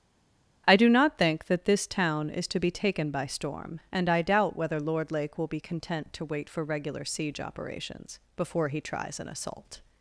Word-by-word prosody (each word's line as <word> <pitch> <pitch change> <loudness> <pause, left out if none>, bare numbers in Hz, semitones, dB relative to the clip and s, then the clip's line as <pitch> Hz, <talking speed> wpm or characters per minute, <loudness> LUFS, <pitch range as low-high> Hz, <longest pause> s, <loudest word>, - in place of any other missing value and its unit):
I 190 - +12
do 235 +2 +8
not 285 +6 +6
think 160 -3 +3
that 180 +2 0
this 205 -1 +4
town 150 -5 0
is 180 -1 -3
to 190 - -1
be 175 -1 +1
taken 180 -6 -1
by 135 -1 -3
storm, 155 +4 -7
and 180 -2 0
I 170 0 +4
doubt 200 0 +3
whether 160 -1 -2
Lord 160 0 -2
Lake 150 -1 -3
will 165 -1 -2
be 155 0 -6
content 165 -2 -6
to 165 - -7
wait 150 -2 -6
for 165 -2 -5
regular 150 -1 -5
siege 150 -3 -4
operations, - - -9 0.2
before 170 -2 -1
he 155 +2 -4
tries - - -6
an - - -10
assault. - - -10
160 Hz, 200 wpm, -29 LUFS, 150-180 Hz, 0.2 s, I